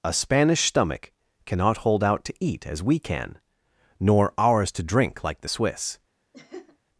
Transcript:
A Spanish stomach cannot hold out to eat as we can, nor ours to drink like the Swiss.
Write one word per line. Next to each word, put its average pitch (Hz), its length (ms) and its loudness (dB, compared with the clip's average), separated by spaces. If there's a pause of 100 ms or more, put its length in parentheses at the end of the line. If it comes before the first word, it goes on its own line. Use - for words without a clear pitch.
A 85 100 -4
Spanish 151 480 2
stomach - 500 -2 (340)
cannot 98 400 0
hold 107 180 2
out 101 220 0
to - 160 -12
eat 151 260 -4
as 78 160 -8
we 147 180 0
can, 58 380 -8 (640)
nor 104 380 4
ours 107 340 2
to 90 120 -6
drink 92 400 -2
like 78 180 -6
the 80 100 -10
Swiss. - 500 -4 (1000)